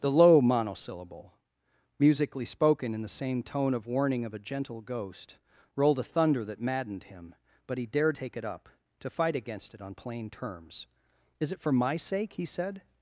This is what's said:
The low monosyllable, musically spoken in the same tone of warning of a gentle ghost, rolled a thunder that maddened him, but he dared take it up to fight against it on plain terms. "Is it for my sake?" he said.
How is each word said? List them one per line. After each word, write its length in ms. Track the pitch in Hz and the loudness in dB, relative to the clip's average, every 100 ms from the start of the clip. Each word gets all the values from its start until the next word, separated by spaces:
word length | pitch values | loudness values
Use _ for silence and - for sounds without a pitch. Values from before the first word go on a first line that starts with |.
The 80 | 139 | 4
low 320 | 143 170 160 | 8 10 10
monosyllable, 920 | 123 123 107 95 - 87 90 85 - _ _ _ _ _ _ _ | 8 4 0 -6 -10 -10 -12 -16 -18 _ _ _ _ _ _ _
musically 440 | 143 143 143 131 | 4 4 0 -2
spoken 520 | 120 - 156 151 123 | -8 2 2 2 -2
in 80 | 110 | -4
the 40 | 110 | -6
same 360 | - 131 127 | -4 -2 -4
tone 320 | - 143 135 | -2 -2 0
of 100 | 123 | -2
warning 400 | 113 127 139 123 | -2 -2 0 -2
of 80 | 117 | -4
a 60 | 104 | -8
gentle 420 | 101 139 135 113 | -8 -8 -8 -10
ghost, 560 | 110 123 98 - - - _ _ _ | -8 -8 -8 -12 -20 -20 _ _ _
rolled 240 | - 147 131 | 2 2 2
a 40 | |
thunder 400 | 117 170 160 135 | -2 2 2 2
that 160 | 104 104 | -2 -4
maddened 440 | 120 131 117 95 | -4 -4 -6 -10
him, 320 | - 92 85 - _ _ - | -12 -16 -16 -20 _ _ -10
but 100 | 127 | -8
he 80 | |
dared 320 | 117 147 156 | -2 0 0
take 240 | 143 131 117 | 0 -8 -8
it 80 | |
up 260 | 110 87 - _ _ _ | -8 -10 -14 _ _ _
to 120 | 131 | -10
fight 240 | - 165 147 | -2 -2 -2
against 400 | 113 107 - - | -6 -12 -12 -14
it 60 | |
on 120 | 98 | -14
plain 380 | 98 123 117 110 | -12 -10 -8 -10
terms. 560 | - 120 87 82 - - _ _ _ _ _ | -8 -10 -10 -14 -18 -18 _ _ _ _ _
"Is 120 | 151 | -6
it 80 | 180 | -2
for 120 | 151 | 0
my 240 | 127 123 160 | 2 2 -2
sake?" 380 | - 196 214 | -4 -4 -4
he 120 | - 170 | -6 -6
said. 360 | - 185 196 _ _ | -4 -6 -8 _ _